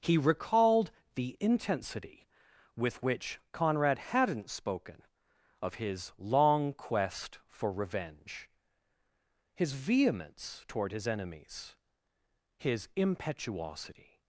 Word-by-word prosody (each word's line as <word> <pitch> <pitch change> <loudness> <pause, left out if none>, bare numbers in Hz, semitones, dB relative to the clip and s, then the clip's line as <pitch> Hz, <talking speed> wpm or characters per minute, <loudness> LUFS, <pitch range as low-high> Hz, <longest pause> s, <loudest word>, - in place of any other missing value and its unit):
He 170 -1 +5
recalled 220 +7 +5 0.2
the 125 0 -4
intensity 205 - -1 0.5
with 120 +1 -2
which 130 -1 -1
Conrad 150 -5 +3
hadn't 250 - +1
spoken - - -6 0.6
of - - -4
his 95 -4 -5
long 145 +7 +5
quest 100 -8 -3
for 105 - -4
revenge, 90 -6 -7 1.0
his 170 -7 0
vehemence 135 - +1
toward 100 -2 -3
his 110 +1 -6
enemies, 90 -10 -6 0.8
his 115 -5 -2
impetuosity. 130 - -3
130 Hz, 90 wpm, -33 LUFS, 100-165 Hz, 1.0 s, He